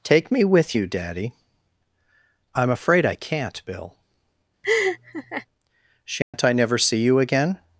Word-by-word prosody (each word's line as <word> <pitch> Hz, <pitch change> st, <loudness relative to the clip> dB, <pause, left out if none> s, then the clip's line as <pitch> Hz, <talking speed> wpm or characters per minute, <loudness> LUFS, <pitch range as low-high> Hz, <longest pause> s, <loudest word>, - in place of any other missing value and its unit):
"Take 155 Hz, +7 st, +3 dB
me 255 Hz, -4 st, +3 dB
with 175 Hz, -7 st, +3 dB
you, 105 Hz, -5 st, -1 dB
daddy." 90 Hz, +5 st, -7 dB, 1.2 s
"I'm 125 Hz, -1 st, +1 dB
afraid 170 Hz, +8 st, +2 dB
I -, -, 0 dB
can't, -, -, -6 dB
Bill." -, -, -13 dB, 2.1 s
"Shan't -, -, -6 dB
I 125 Hz, -, +5 dB
never 120 Hz, 0 st, +1 dB
see 115 Hz, -1 st, +4 dB
you 130 Hz, +3 st, +3 dB
again?" 140 Hz, +8 st, 0 dB
125 Hz, 125 wpm, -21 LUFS, 115-160 Hz, 2.1 s, I